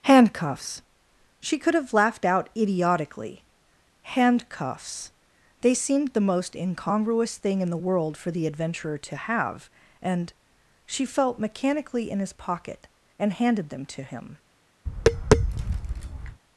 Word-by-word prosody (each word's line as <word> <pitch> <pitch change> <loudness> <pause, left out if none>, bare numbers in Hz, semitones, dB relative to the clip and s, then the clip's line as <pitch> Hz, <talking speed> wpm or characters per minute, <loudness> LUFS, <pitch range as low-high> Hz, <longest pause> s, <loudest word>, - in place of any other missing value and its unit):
Handcuffs! 260 -6 +6 0.6
She 315 - -1
could 335 +4 +2
have 285 -8 0
laughed 215 -1 +4
out 185 0 +3
idiotically. 180 -8 0 0.6
Handcuffs! 245 -1 0 0.5
They 245 0 +6
seemed 275 +3 +2
the 235 - 0
most 185 -3 +1
incongruous 215 +6 0
thing 195 -2 0
in 180 - 0
the 170 - -2
world 165 -3 -1
for 175 - -5
the 170 -2 -2
Adventurer 160 0 -4
to 145 - -11
have, 225 +10 -3 0.3
and 175 -1 -2 0.5
She 270 - -2
felt 250 -1 0
mechanically 240 +2 -2
in 200 - -3
his 195 -1 -4
pocket, 175 -1 -8 0.3
and 205 0 +1
handed 225 -6 +1
them 135 -1 -10
to 135 - -11
him. 135 - -14
205 Hz, 125 wpm, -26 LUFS, 175-245 Hz, 0.6 s, Handcuffs